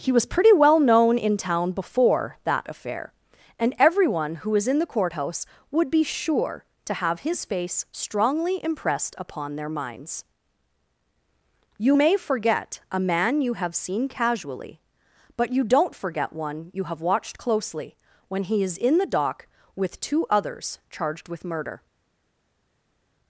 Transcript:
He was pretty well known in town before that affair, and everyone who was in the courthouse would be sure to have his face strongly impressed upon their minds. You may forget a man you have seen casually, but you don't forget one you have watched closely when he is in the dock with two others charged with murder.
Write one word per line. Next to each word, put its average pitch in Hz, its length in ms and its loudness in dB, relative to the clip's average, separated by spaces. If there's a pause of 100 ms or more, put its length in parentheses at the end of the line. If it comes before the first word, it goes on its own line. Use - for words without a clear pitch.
He 269 100 0
was 240 140 4
pretty 403 260 4
well 311 280 8
known 233 400 6
in 208 180 0
town 175 360 -2
before 170 720 2
that - 240 0
affair, - 460 -10 (460)
and 233 180 0
everyone 247 600 2
who 208 120 -8
was 208 180 2
in 285 120 0
the 339 80 -2
courthouse 170 580 -4 (240)
would 285 220 0
be 320 100 4
sure 185 640 -2 (200)
to 202 100 -4
have 170 240 -2
his 247 260 -6
face 180 460 -6
strongly 311 720 -2
impressed 180 560 -4
upon 147 380 -8
their 151 120 -6
minds. 143 560 -10 (1500)
You 254 180 4
may 294 240 4
forget 226 640 -2 (140)
a 190 80 -2
man 190 400 0
you 247 140 0
have 175 200 -6
seen 220 320 -4
casually, 233 720 -6 (580)
but 240 160 0
you 262 120 0
don't 277 320 2
forget 160 360 -4
one 156 400 -8
you 185 120 -4
have 160 160 -8
watched 185 400 -2
closely 208 580 -4 (320)
when 196 140 -2
he 196 200 0
is 180 140 -2
in 285 220 2
the 381 80 2
dock 147 400 -2 (280)
with 190 260 -4
two - 280 -2
others 156 500 -2 (120)
charged 160 400 -6
with 170 120 -10
murder. 160 380 -8 (1500)